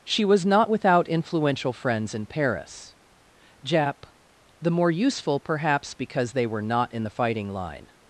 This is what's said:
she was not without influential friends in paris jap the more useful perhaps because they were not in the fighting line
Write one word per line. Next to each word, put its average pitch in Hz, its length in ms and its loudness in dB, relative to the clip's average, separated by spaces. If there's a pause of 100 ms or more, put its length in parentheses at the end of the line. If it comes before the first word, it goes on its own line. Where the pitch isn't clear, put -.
she - 220 0
was 190 200 4
not 202 240 4
without 190 400 4
influential 151 640 0
friends 110 400 -2
in 107 120 -6
paris - 720 -4 (680)
jap 143 400 0 (580)
the 170 80 0
more 170 220 2
useful 165 480 0
perhaps 151 540 -2
because 127 380 -4
they 123 140 0
were 110 160 -4
not 117 320 -2
in 113 100 -4
the 107 80 -4
fighting 110 420 -4
line 90 400 -10 (200)